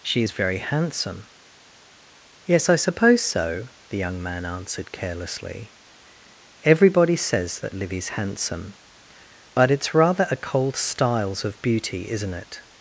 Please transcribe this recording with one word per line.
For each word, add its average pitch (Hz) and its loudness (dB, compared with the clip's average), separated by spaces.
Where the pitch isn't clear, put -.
"She - 0
is 110 0
very 95 -2
handsome." 120 -4
"Yes, 175 4
I 175 8
suppose 226 4
so," 85 -2
the 101 -4
young 90 -4
man 87 -6
answered 90 -8
carelessly. 90 -8
"Everybody 170 4
says 90 -2
that - -6
Livy's 92 -6
handsome; 98 -6
but 127 6
it's 143 0
rather 175 4
a 131 0
cold 135 -2
styles 110 0
of 104 -4
beauty, 104 0
isn't 101 -4
it? - -12